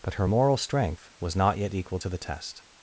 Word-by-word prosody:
But 95 - -5
her 95 - +1
moral 130 +8 +5
strength 105 - -1
was 85 -2 -3
not 95 +1 +4
yet 100 -1 -3
equal 95 -1 -4
to 95 - -5
the 90 -1 -5
test. - - -9
95 Hz, 235 wpm, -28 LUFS, 90-105 Hz, -, moral